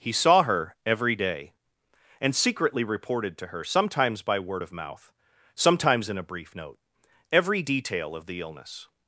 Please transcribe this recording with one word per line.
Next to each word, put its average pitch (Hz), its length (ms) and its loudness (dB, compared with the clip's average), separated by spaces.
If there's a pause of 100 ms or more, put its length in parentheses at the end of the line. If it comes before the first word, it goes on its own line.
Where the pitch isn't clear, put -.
He 117 100 -4
saw 170 300 8
her 92 420 0
every 113 320 2
day 87 360 -4 (680)
and 135 160 0
secretly 160 480 0
reported 107 540 -4
to 90 100 -12
her 85 160 -10
sometimes 135 600 0
by 101 160 0
word 92 240 -6
of 87 100 -10
mouth, 80 400 -14 (460)
sometimes 135 520 2
in 101 80 -6
a 92 60 -6
brief 85 320 -12
note 80 240 -14 (540)
every 190 300 2
detail 95 520 -4
of 80 120 -12
the 87 120 -8
illness. 80 500 -14 (180)